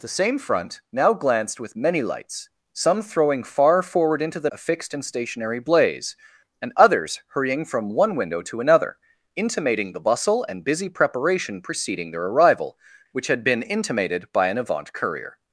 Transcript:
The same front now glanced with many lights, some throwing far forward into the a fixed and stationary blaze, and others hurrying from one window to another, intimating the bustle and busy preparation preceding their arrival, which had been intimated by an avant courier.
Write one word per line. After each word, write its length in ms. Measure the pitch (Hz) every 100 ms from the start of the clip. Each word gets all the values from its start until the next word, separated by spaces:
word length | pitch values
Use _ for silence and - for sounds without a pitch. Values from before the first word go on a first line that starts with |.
The 60 | 120
same 320 | - 202 269
front 420 | - 95 90 - _
now 220 | 120 175
glanced 460 | 214 139 113 110 -
with 160 | 110
many 260 | 110 156 175
lights, 480 | 107 62 - - - _ _
some 300 | - 160 202
throwing 400 | 208 165 147 139
far 400 | 110 - 143 180
forward 360 | 180 180 160 151
into 200 | 156 156
the 100 | 147
a 80 | -
fixed 340 | - 165 -
and 100 | 147
stationary 560 | 131 123 120 117 113 120
blaze, 600 | 123 165 110 67 - - - _ _ _
and 140 | 120 -
others 460 | 208 123 78 - _
hurrying 360 | 139 131 135
from 300 | 160 123 104
one 200 | 113 214
window 280 | 156 90 85
to 180 | 87 113
another, 380 | 131 160 - - _ _ _ -
intimating 580 | 226 214 143 110 98
the 100 | -
bustle 400 | 143 120 - 226 -
and 160 | 92 85
busy 240 | 156 190
preparation 720 | - 156 127 151 185 - 98
preceding 480 | 185 160 - 87 82
their 160 | 82 92
arrival, 500 | 127 165 120 69 _ _ - _
which 160 | 131 -
had 140 | 131
been 200 | 117 117
intimated 640 | - 208 214 117 90 90 90
by 140 | 101 92
an 100 | 110
avant 340 | 110 76 73
courier. 460 | - 104 73 50 - _